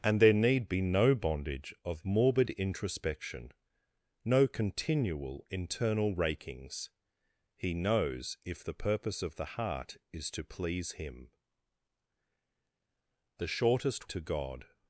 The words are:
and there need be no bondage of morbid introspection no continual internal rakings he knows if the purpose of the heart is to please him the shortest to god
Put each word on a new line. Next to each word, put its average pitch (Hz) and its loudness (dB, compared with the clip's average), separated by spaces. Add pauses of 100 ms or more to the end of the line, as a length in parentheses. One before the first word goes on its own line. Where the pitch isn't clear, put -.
and 107 4
there 110 10
need 117 4
be 95 0
no 95 4
bondage 73 -2 (100)
of 82 -4
morbid 120 4
introspection 82 -6 (760)
no 127 6
continual 90 -2
internal 104 -2
rakings 76 -4 (680)
he 90 -2
knows 85 0
if - -10
the 80 -6
purpose 104 -2
of 85 -6
the - -6
heart 80 -6 (140)
is 80 -8
to 80 -8
please 87 -6
him 62 -10 (2000)
the - -4
shortest - 0
to - -8
god 69 -6 (240)